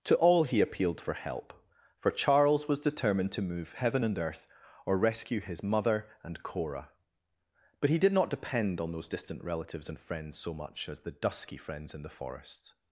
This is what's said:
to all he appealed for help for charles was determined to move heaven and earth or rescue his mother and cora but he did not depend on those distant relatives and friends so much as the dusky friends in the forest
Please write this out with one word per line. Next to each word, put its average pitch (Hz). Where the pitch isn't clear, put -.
to 170
all 175
he 117
appealed 90
for -
help -
for -
charles 147
was 143
determined 98
to -
move 87
heaven 123
and 107
earth 82
or 95
rescue 113
his 92
mother 107
and 82
cora 71
but 139
he 160
did 190
not 190
depend 101
on 85
those 82
distant -
relatives 80
and 76
friends 78
so 85
much 76
as 73
the 82
dusky -
friends 76
in 73
the 76
forest -